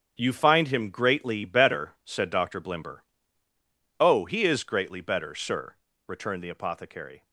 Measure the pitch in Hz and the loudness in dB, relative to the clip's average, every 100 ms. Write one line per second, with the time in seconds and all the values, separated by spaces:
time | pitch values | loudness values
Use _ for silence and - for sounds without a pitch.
0 | _ - 123 123 151 160 147 131 107 92 | _ -4 -4 4 6 6 4 -2 -4 0
1 | 123 147 123 107 101 120 131 73 78 _ | 2 2 -2 -6 0 4 4 4 -8 _
2 | - - 92 92 87 92 87 85 73 65 | -12 -6 -2 0 -2 -4 -8 -10 -10 -18
3 | _ _ _ _ _ _ _ _ _ _ | _ _ _ _ _ _ _ _ _ _
4 | 175 123 85 214 190 135 - 104 92 92 | 4 4 0 0 0 0 0 -2 -2 -8
5 | 87 92 76 76 - 90 64 _ _ _ | -4 -4 -4 -12 -6 -6 -6 _ _ _
6 | - 92 110 92 87 82 95 82 85 - | -14 -10 -8 -8 -10 -8 -8 -8 -12 -14
7 | 69 71 _ | -14 -16 _